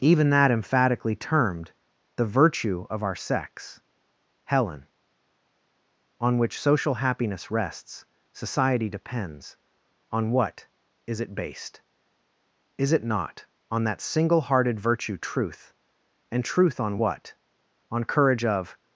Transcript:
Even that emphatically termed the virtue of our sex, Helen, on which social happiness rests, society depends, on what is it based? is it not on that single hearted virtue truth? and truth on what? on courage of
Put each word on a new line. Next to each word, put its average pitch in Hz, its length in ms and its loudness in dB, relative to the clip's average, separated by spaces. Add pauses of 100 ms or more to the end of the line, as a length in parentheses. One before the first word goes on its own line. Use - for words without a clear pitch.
Even 151 280 6
that 143 180 6
emphatically 120 640 2
termed 101 580 -2 (420)
the 117 100 0
virtue 107 640 2
of 107 140 -4
our 98 100 -2
sex, - 680 -6 (640)
Helen, 92 420 -2 (1300)
on 123 160 2
which 117 220 -2
social 147 360 2
happiness 113 560 -4
rests, - 540 -6 (260)
society 127 560 -2
depends, 90 680 -8 (520)
on 110 220 0
what 117 360 -2 (380)
is 113 140 -6
it 104 160 -8
based? - 460 -10 (960)
is 139 160 2
it 156 100 2
not 107 420 -4 (240)
on 113 140 0
that 110 160 -2
single 165 400 0
hearted 123 400 0
virtue 110 380 -2
truth? - 560 -6 (580)
and 123 140 -2
truth 175 340 2
on 104 220 -2
what? 104 340 -4 (580)
on 117 140 -2
courage 131 400 2
of 98 320 -2 (200)